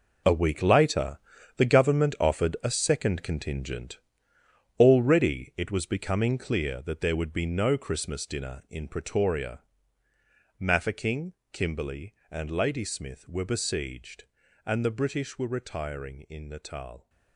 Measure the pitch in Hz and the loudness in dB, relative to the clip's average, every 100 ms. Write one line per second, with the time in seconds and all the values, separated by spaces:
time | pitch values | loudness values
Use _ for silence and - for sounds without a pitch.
0 | _ _ - 82 82 76 92 123 151 76 | _ _ 2 4 2 2 4 6 6 0
1 | 69 69 _ - - - 123 135 135 147 | -4 -8 _ -20 -20 0 6 6 6 2
2 | 147 - 78 - 85 - 120 - - 151 | 0 2 2 4 0 0 -4 -2 0 2
3 | 107 87 - 78 - 69 67 62 60 - | 2 -2 -2 -4 -4 -4 -4 -8 -10 -18
4 | _ _ _ _ _ _ _ - 123 131 | _ _ _ _ _ _ _ 6 8 8
5 | 120 165 82 65 64 - 87 98 - 98 | 6 4 4 -2 -8 -6 -2 -2 -2 -4
6 | - 98 117 127 - 110 71 64 73 80 | 0 0 2 0 -2 -2 0 -6 -8 -2
7 | 87 82 80 85 85 87 110 139 - 78 | 0 0 -2 -2 -2 0 0 0 -2 -6
8 | - 71 - 73 67 65 _ 80 76 82 | -4 -8 -6 -8 -8 -12 _ -10 -8 -8
9 | - 104 101 78 62 60 _ _ _ _ | -2 2 2 0 -6 -12 _ _ _ _
10 | _ _ _ _ _ _ 92 87 - - | _ _ _ _ _ _ 0 2 0 -2
11 | 113 127 175 _ _ - 87 78 71 69 | -2 -2 -6 _ _ -4 -2 -2 -6 -8
12 | 85 _ _ 78 76 82 123 135 101 - | -12 _ _ -8 -4 -2 -2 -2 -8 -8
13 | 69 64 - 87 92 117 - 87 67 64 | -10 -12 -8 -6 -4 -4 -2 -4 -6 -10
14 | - - - _ _ _ - 113 117 110 | -16 -20 -20 _ _ _ -4 -2 -2 -2
15 | 139 147 135 - 123 123 - 82 76 71 | -2 -2 -8 -6 -6 -6 -6 -6 -6 -6
16 | 67 67 - 78 76 76 - 73 64 58 | -10 -12 -14 -12 -12 -12 -12 -12 -12 -16
17 | _ _ _ | _ _ _